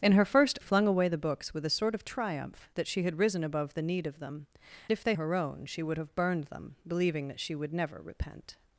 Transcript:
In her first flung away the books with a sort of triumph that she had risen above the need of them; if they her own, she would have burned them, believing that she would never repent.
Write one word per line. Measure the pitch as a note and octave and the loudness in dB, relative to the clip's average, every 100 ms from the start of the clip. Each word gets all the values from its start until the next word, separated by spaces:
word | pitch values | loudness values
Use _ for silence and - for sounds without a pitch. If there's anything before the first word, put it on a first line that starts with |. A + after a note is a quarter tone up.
In | G3+ | 8
her | G3 | 8
first | G3+ C4+ C#4+ - | 8 6 6 2
flung | - G3 G#3 | 2 4 4
away | F#3 F3+ | 4 2
the | E3 | 2
books | D#3 C#3 - | -2 -4 -6
with | D#3+ D3+ | -6 -4
a | |
sort | - G#3+ | 0 0
of | G#3+ | -2
triumph | - - A3 D3 C3 - - - | -8 -4 -4 -4 -8 -12 -10 -6
that | D#3 | -4
she | G3 | -2
had | F3+ D#3 | -2 2
risen | G#3+ F#3+ | 0 2
above | D#3 D3+ D3 | -2 -2 -4
the | - | -4
need | D#3+ F3+ D#3 | -2 -2 -4
of | D3+ | -8
them; | C#3 D3 C#3+ _ - - - | -12 -12 -16 _ -20 -20 -4
if | A3 | -2
they | A#3 | 0
her | F#3+ D#3 | 0 0
own, | F3+ D3 C#3 | 0 -2 -6
she | - - | -10 -6
would | D#3+ D#3+ | -4 -4
have | D#3 | -4
burned | - F3+ F3 | -2 0 0
them, | C#3+ - - - E3 | -4 -12 -14 -16 -6
believing | E3+ F3+ D#3 C#3 | 0 0 0 -6
that | - | -8
she | - | -8
would | D3+ D3 | -6 -4
never | E3+ D#3 G2 | -2 -4 -6
repent. | - - D#3+ - - - _ | -16 -8 -8 -8 -20 -20 _